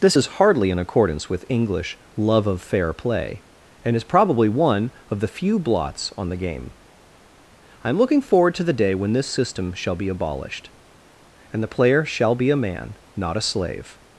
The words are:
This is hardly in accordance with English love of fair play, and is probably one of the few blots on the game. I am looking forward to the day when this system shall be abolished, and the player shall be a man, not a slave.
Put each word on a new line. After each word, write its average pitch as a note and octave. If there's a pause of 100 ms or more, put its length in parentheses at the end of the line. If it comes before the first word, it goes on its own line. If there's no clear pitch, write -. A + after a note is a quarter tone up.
This F#3+
is C3+
hardly D3
in F2+
accordance F2+
with F#2
English G#2+ (160)
love G#2+
of F#2
fair F2
play, E2+ (400)
and A#2
is A2+
probably E3+
one A#2 (160)
of G#2
the G#2
few G#3
blots G2+
on F#2+
the F2+
game. D#2+ (1080)
I A#2
am C3+
looking C4
forward F3
to F3+
the E3+
day G2+
when G2+
this C3
system F#2
shall F2+
be F#2+
abolished, F2 (800)
and A2
the A2
player C3+
shall A#2
be B2
a C#3+
man, F#2+ (180)
not F2
a -
slave. - (200)